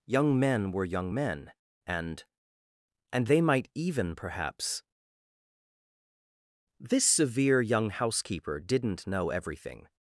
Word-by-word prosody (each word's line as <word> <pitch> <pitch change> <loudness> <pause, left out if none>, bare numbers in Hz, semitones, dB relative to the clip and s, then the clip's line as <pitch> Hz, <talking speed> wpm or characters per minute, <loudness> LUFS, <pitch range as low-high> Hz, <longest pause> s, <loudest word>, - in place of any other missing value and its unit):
Young 135 +2 +3
men 125 -8 +1
were 95 0 -2
young 90 +1 -4
men 130 - -4 0.3
and 85 -2 -6 0.9
and 125 -2 0
they 150 +3 +6
might 135 -6 +3
even 150 - -3
perhaps! - - -5 2.0
This 260 +1 +2
severe 135 -3 +5
young 110 -2 +1
housekeeper 105 -8 -3
didn't 115 - -2
know 95 -2 -2
everything. - - -8
120 Hz, 105 wpm, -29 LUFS, 95-135 Hz, 2.0 s, they